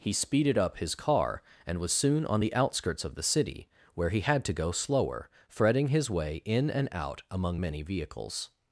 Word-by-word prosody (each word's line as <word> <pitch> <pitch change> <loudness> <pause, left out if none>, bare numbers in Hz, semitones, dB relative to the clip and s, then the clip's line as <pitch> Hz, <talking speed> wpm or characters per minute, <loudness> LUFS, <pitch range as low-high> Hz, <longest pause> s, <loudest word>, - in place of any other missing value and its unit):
He 105 - -2
speeded 140 +4 +3
up - - +1
his - - -2
car, - - +1 0.2
and 85 - -3
was 85 0 0
soon 145 - +4
on 105 -4 +1
the 110 0 0
outskirts - - 0
of - - -8
the - - -9
city, - - +1 0.3
where 85 0 0
he 110 +3 0
had 145 -3 +2
to 100 - 0
go 80 +2 -2
slower, 85 - 0 0.2
threading 130 +6 +3
his 150 -4 +2
way 80 -3 -3
in 125 +7 +2
and 140 -1 0
out 75 -5 -6
among 90 -2 -3
many 75 -4 -4
vehicles. 90 +4 -6
105 Hz, 200 wpm, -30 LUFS, 85-140 Hz, 0.3 s, soon